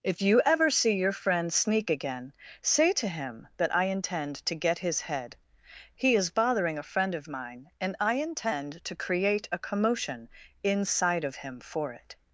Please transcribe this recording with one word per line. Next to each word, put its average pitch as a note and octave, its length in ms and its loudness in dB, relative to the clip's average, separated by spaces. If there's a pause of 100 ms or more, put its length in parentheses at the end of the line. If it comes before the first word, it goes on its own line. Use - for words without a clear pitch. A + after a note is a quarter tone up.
"If F#3 200 -2
you G#3 200 6
ever D#4+ 280 4
see A3 240 2
your F#3+ 160 2
friend F3 420 0
Sneak G#3+ 380 2
again, C3+ 420 -2 (300)
say - 320 4
to A3+ 140 0
him C3+ 400 -6 (100)
that E3+ 180 2
I F3+ 160 4
intend E3 440 -4 (100)
to - 80 -2
get E3 240 0
his E3+ 240 -2
head. C3 340 -6 (580)
He B3+ 220 2
is F3+ 140 2
bothering A3 480 2
a - 120 -10
friend F#3+ 240 0
of D3+ 140 -8
mine, B2+ 420 -10 (120)
and F#3+ 180 -2
I G#3+ 140 2
intend A3 720 -4
to - 120 -8
create G3 580 0
a F3+ 60 -4
commotion G3+ 680 -2 (380)
inside F#3+ 580 2
of C#3 140 -4
him B2+ 240 -10
for D3+ 320 -4
it." - 240 -18 (160)